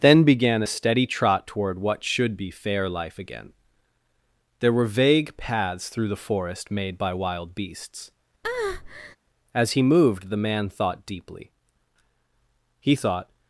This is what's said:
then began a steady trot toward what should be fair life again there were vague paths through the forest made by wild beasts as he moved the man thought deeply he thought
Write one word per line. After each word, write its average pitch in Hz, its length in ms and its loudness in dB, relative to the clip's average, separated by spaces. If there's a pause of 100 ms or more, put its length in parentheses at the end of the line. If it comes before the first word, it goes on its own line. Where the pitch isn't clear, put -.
then 151 220 10
began 120 400 4
a 107 40 0
steady 117 420 0
trot 98 380 0
toward 98 320 -4
what 104 260 -4
should 117 340 -2
be 92 140 -8
fair 101 380 -4
life 85 300 -8
again 60 320 -14 (1080)
there 120 120 4
were 120 140 2
vague 139 500 2
paths 95 520 -6
through 110 200 -2
the 101 80 -2
forest 90 540 -6
made 95 260 -6
by 92 160 -4
wild 90 420 -6
beasts - 560 -12 (1400)
as 120 200 0
he 135 80 0
moved 127 480 2
the 104 80 -4
man 107 320 -4
thought 90 360 -4
deeply 90 460 -14 (1300)
he 143 160 2
thought 92 340 -4 (220)